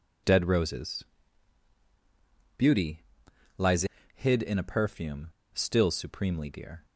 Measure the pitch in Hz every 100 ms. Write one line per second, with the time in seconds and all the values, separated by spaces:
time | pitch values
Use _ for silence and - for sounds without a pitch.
0 | _ _ - 95 87 90 80 64 - -
1 | - _ _ _ _ _ _ _ _ _
2 | _ _ _ _ _ - 139 113 80 80
3 | _ _ - _ _ - 92 90 95 _
4 | _ _ 131 127 - 101 90 110 107 -
5 | 80 71 80 _ _ - - 117 95 -
6 | 78 - 98 82 73 - - 82 _